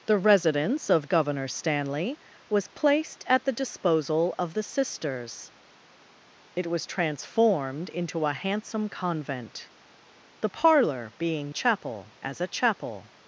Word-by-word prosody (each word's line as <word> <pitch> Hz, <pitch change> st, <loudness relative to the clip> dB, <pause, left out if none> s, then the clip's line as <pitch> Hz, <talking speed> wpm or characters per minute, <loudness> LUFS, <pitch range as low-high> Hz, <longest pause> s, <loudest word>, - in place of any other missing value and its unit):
The 215 Hz, -1 st, +5 dB
residence 195 Hz, -, +3 dB
of 150 Hz, -3 st, +4 dB
Governor 145 Hz, -6 st, +1 dB
Stanley 150 Hz, -, -2 dB, 0.3 s
was 205 Hz, -3 st, +1 dB
placed 300 Hz, +1 st, +1 dB
at 255 Hz, 0 st, +4 dB
the 270 Hz, -, +2 dB
disposal 170 Hz, -, +1 dB
of 175 Hz, -3 st, -3 dB
the 215 Hz, -, 0 dB
Sisters. 140 Hz, -, -4 dB, 1.0 s
It 180 Hz, 0 st, -2 dB
was 170 Hz, -1 st, -2 dB
transformed 165 Hz, -, +1 dB
into 165 Hz, -2 st, -3 dB
a 145 Hz, -, +1 dB
handsome 210 Hz, +6 st, -3 dB
convent, 150 Hz, -, -5 dB, 0.7 s
the 215 Hz, -, 0 dB
parlor 185 Hz, -, +4 dB
being 160 Hz, -4 st, -2 dB
chapel 220 Hz, +8 st, -1 dB
as -, -, -6 dB
a -, -, 0 dB
chapel. -, -, -1 dB
170 Hz, 120 wpm, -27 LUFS, 145-215 Hz, 1.0 s, The